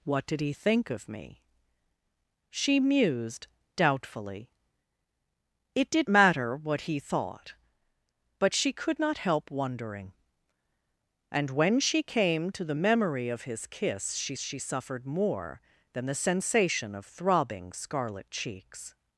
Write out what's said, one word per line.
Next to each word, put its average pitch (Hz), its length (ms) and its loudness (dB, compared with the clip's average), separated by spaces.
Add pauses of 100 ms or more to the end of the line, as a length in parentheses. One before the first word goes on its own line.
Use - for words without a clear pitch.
"What 139 220 0
did 151 160 -2
he 147 120 -2
think 226 360 2
of 113 180 -4
me?" 98 340 -12 (1080)
she 277 300 2
mused, 208 680 2 (280)
doubtfully. 117 760 0 (1200)
It 262 160 0
did 320 200 2
matter 165 480 6
what 151 260 -2
he 151 160 -4
thought, 101 560 -4 (840)
but 196 140 4
she - 200 0
could - 260 -2
not 302 200 0
help 156 320 0
wondering. 117 600 -6 (1160)
And 143 200 -2
when 175 300 4
she 311 220 0
came 175 480 0
to 185 140 -6
the 151 100 -2
memory 165 560 2
of 120 140 -4
his 113 240 -8
kiss - 480 -4
she - 240 -6
she - 220 -8
suffered 127 460 -6
more 135 560 -4 (320)
than 123 120 -4
the 139 100 -2
sensation 180 800 0
of 101 100 -10
throbbing 120 680 0
scarlet 117 580 -6
cheeks. - 640 -10 (220)